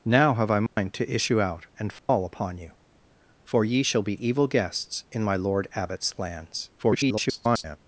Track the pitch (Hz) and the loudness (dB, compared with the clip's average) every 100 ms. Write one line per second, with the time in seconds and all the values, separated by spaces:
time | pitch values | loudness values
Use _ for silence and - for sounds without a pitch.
0 | 113 123 151 117 107 104 110 - 95 - | 4 4 4 2 2 2 2 -2 -4 -4
1 | 123 117 - 113 95 82 - - 107 - | -2 -2 2 2 2 -4 -14 -8 -8 -6
2 | - 117 90 - 98 90 82 - _ _ | 0 0 0 -6 -6 -6 -14 -20 _ _
3 | _ _ _ _ - 123 107 127 139 113 | _ _ _ _ 0 2 4 2 2 0
4 | 101 98 120 131 139 123 90 - - - | 0 -2 -2 0 2 2 0 -6 -8 -12
5 | - 117 107 95 98 98 92 - 90 92 | -8 -2 0 0 0 0 -2 -6 -6 -4
6 | - - 90 82 82 - - _ 117 - | -6 -6 -8 -10 -12 -14 -14 _ 0 2
7 | 139 107 - - 117 120 80 76 | 0 0 -2 -2 0 0 -2 -14